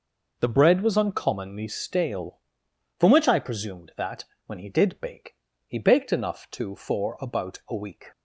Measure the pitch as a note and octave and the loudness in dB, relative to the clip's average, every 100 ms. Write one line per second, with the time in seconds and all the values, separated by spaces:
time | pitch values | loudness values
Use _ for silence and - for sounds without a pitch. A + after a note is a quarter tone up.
0 | _ _ _ _ B2 A#2+ D#3 F3+ G#3+ G3+ | _ _ _ _ 0 4 6 6 2 0
1 | G#3 - - G2+ F#2+ G2+ A2 - - F#3 | 0 0 -2 -2 -6 -8 -8 -8 -4 -2
2 | D#3 G2 F2 _ _ _ _ _ _ _ | -2 -4 -6 _ _ _ _ _ _ _
3 | F3+ D4+ C#4+ F3+ - G#2+ G#2+ F2+ E2+ - | 6 6 6 0 0 -6 -6 -10 -14 -6
4 | F#2 A#2+ - _ - G2+ G2 D#3 F#3+ - | -6 -6 -16 _ -12 -10 -2 2 2 0
5 | D2+ - - _ _ _ _ A#2 C#3 C#4+ | -12 -12 -20 _ _ _ _ -2 4 2
6 | D4 D3 G2 - - - G#2 G2+ - A2 | 2 -2 -2 -6 -14 -8 -8 -8 -4 -2
7 | G#2 A#2 B2+ G#2+ F#2 - - A2 G#2 - | -2 -6 -6 -4 -6 -10 -8 -8 -6 -12
8 | - _ | -20 _